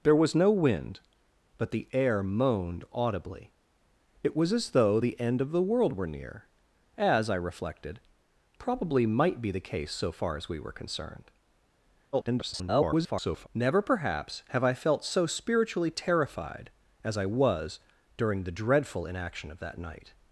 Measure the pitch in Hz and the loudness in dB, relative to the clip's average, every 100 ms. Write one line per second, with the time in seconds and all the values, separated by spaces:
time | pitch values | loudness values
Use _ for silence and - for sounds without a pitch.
0 | 151 151 160 156 196 208 151 85 60 95 | 6 6 6 6 4 4 4 2 -4 -12
1 | _ _ _ _ _ _ 113 113 - 131 | _ _ _ _ _ _ -4 -4 -2 0
2 | 131 104 98 104 131 107 87 87 - 120 | 2 2 0 0 2 2 -2 -8 -8 -2
3 | 120 98 - - 110 _ _ _ _ _ | -2 -2 -8 -14 -16 _ _ _ _ _
4 | _ _ 147 151 165 233 - 135 107 107 | _ _ -2 0 0 0 2 4 6 4
5 | 117 - 120 123 135 170 185 240 196 98 | 2 0 -2 0 0 0 2 2 2 0
6 | 85 71 69 110 _ _ _ _ _ - | -6 -6 -12 -16 _ _ _ _ _ -2
7 | 202 120 107 92 87 - 85 - 73 82 | 2 4 2 0 -2 -6 -8 -8 -12 -12
8 | _ _ _ _ _ _ - 254 170 135 | _ _ _ _ _ _ -6 -4 2 2
9 | 113 113 175 - 113 92 - 92 73 - | 4 4 2 2 -4 -4 -4 -6 -6 -4
10 | 92 - 90 73 - 80 - - - - | -6 -4 -4 -4 -6 -8 -8 -12 -10 -10
11 | 78 - - _ _ _ _ _ _ _ | -10 -14 -20 _ _ _ _ _ _ _
12 | _ 135 - 120 - - 92 - 80 160 | _ -4 0 -2 -4 -8 2 2 4 2
13 | 170 95 98 78 - 113 127 185 208 240 | 0 -4 -4 -6 -6 -2 2 2 2 0
14 | 127 76 73 - - 127 127 127 160 143 | 0 -4 -6 -14 -4 0 2 2 0 0
15 | - 185 170 - - 233 226 180 170 - | 0 0 0 -2 0 0 2 0 -2 -2
16 | - 170 143 - 82 - 113 _ _ _ | 0 2 0 -4 -10 -12 -16 _ _ _
17 | - 104 95 117 131 85 76 - _ _ | -4 -2 0 4 4 2 -4 -10 _ _
18 | _ - 113 98 92 90 110 143 139 92 | _ -2 0 0 -4 -4 2 2 2 -6
19 | 85 92 87 - 82 78 82 - 85 78 | -6 -6 -8 -10 -14 -12 -12 -10 -12 -12
20 | - _ _ | -20 _ _